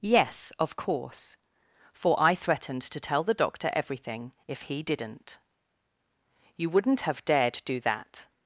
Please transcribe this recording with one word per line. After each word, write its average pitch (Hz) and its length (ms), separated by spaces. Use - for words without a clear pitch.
"Yes, 208 540
of - 200
course, - 600
for - 240
I 160 160
threatened 139 500
to - 180
tell 147 240
the 220 80
doctor - 400
everything 120 600
if - 160
he 143 180
didn't." 139 600
"You 165 140
wouldn't 202 320
have - 240
dared 135 400
do 127 160
that." 107 460